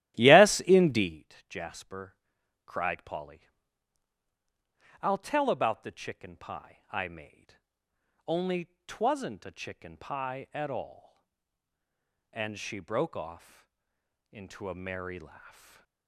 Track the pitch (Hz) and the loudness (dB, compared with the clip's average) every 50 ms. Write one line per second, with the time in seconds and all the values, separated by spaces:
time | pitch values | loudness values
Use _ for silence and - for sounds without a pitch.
0 | _ _ _ - 113 131 151 180 208 202 - - - - 190 185 180 156 117 113 | _ _ _ 6 10 12 12 12 12 10 6 -4 4 6 6 6 6 6 4 2
1 | 98 85 80 76 - _ - - _ _ - 92 85 82 - - - _ 95 95 | 0 0 -4 -12 -20 _ -20 -20 _ _ -10 -10 -10 -10 -12 -16 -18 _ -14 -14
2 | 95 92 _ _ _ _ _ _ _ _ _ _ _ - - - 87 90 85 - | -14 -14 _ _ _ _ _ _ _ _ _ _ _ -10 -6 -4 -2 -2 -4 -6
3 | _ - - 78 76 71 73 76 _ _ _ _ _ _ _ _ _ _ _ _ | _ -12 -10 -10 -10 -12 -18 -20 _ _ _ _ _ _ _ _ _ _ _ _
4 | _ _ _ _ _ _ _ _ _ _ _ _ _ _ _ _ _ - - - | _ _ _ _ _ _ _ _ _ _ _ _ _ _ _ _ _ -20 -18 -6
5 | - 190 196 196 - - - 294 285 254 190 131 127 113 107 - - 110 - - | -4 -2 -2 -2 -4 -2 0 0 2 0 0 0 0 -2 -2 -4 -10 -16 -14 -12
6 | - 123 107 _ - 92 85 - - - 92 82 - - - _ _ _ 107 101 | -12 -12 -12 _ -16 -20 -18 -18 -14 -12 -12 -12 -12 -18 -20 _ _ _ -6 -6
7 | 92 87 85 80 73 - - _ _ - - _ _ _ _ _ _ _ _ _ | -6 -6 -10 -16 -20 -20 -20 _ _ -20 -20 _ _ _ _ _ _ _ _ _
8 | _ _ _ _ _ - 165 175 180 185 180 175 170 _ _ _ _ - - - | _ _ _ _ _ -4 -4 -4 -2 -4 -4 -6 -6 _ _ _ _ -20 -8 -2
9 | 208 254 302 277 254 156 107 90 - 95 - - - 110 98 _ - 85 82 80 | -2 -2 -2 -2 -6 -10 -12 -12 -16 -18 -14 -14 -14 -14 -14 _ -16 -20 -18 -18
10 | - - 147 139 131 131 127 135 127 _ - 135 151 147 131 104 76 - - - | -14 -12 -10 -8 -8 -8 -10 -12 -14 _ -10 -8 -8 -6 -6 -8 -8 -10 -16 -20
11 | - - _ _ _ _ _ _ _ _ _ _ _ _ _ _ _ _ _ _ | -20 -20 _ _ _ _ _ _ _ _ _ _ _ _ _ _ _ _ _ _
12 | _ _ _ _ _ _ - 113 110 107 104 98 - - 117 101 85 - 107 123 | _ _ _ _ _ _ -8 -8 -6 -6 -8 -10 -12 -10 -12 -12 -10 -4 -2 -2
13 | 151 120 - 101 80 80 85 85 - - - - _ _ _ _ _ _ _ _ | -2 -4 -6 -10 -10 -10 -14 -18 -20 -20 -20 -20 _ _ _ _ _ _ _ _
14 | _ _ _ _ _ _ - 110 98 90 - - 104 95 87 90 92 95 92 92 | _ _ _ _ _ _ -18 -18 -16 -16 -14 -12 -10 -10 -10 -8 -10 -10 -8 -8
15 | 90 90 90 90 78 73 - - - - - - - - - - _ _ _ _ | -10 -10 -10 -12 -14 -18 -20 -20 -20 -20 -20 -20 -20 -20 -20 -20 _ _ _ _
16 | _ | _